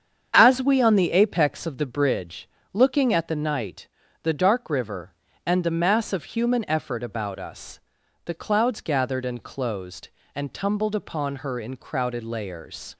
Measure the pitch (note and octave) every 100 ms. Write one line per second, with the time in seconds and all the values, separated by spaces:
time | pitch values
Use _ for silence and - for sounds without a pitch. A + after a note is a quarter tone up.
0 | _ _ _ F3 A#3 B3+ B3+ C4+ A#3 G#3
1 | F3 F3+ G#3+ F3+ D3 - E3 B2+ C#3 C#3+
2 | C#3+ A2 F2 - - _ _ G3+ C4 D4
3 | C4 F3 - D3+ D3+ C#3+ G#2 - - _
4 | _ _ D#3+ D3 F#3 A#3+ - C#3+ G#2 F#2+
5 | F2 _ _ _ - F3+ E3 E3 F3 A3
6 | G#3+ F3+ - A3+ A#3+ B3 G3+ D#3 - A#2+
7 | A#2 A2+ G#2 G2 F2 D#2+ - - _ _
8 | _ _ - E3+ - G#3 A#3+ A3 - C#3
9 | B2 C3 B2 B2 - - B2 G2+ F#2 -
10 | - _ _ C#3+ C#3+ - G3+ G#3 G#3+ G3+
11 | - D#3+ C#3+ C#3 C#3+ B2 A2+ C3 - C3+
12 | B2+ A#2+ A2+ A2+ G2+ E2+ D2+ - -